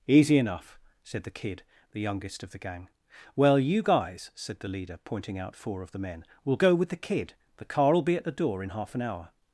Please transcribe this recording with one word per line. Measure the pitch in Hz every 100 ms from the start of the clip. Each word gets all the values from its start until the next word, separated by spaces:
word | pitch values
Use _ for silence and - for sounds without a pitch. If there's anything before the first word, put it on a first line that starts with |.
| -
"Easy | 143 151 147
enough," | 113 87 - - _ _
said | - 107
the | 101 -
Kid, | 110 90 _ _ _
the | 107
youngest | 107 101 98 -
of | 95
the | 95
gang. | 95 87 90 _ _ - -
"Well, | - 143 139
you | 135 208
guys," | 208 165 87 92 -
said | - - 95
the | 98
leader | 95 90 82
pointing | - 107 92 95
out | 92 -
four | - 95
of | 90
the | 98
men, | 95 82 - _
"will | 139 131
go | 185
with | 175 180
the | 175
Kid. | - 185 - _ _ _
The | -
car'll | - 139 175
be | 151 175
at |
the | -
door | 151 160 95
in | 95
half | 104 104
an | 127
hour." | 120 90 82 _ _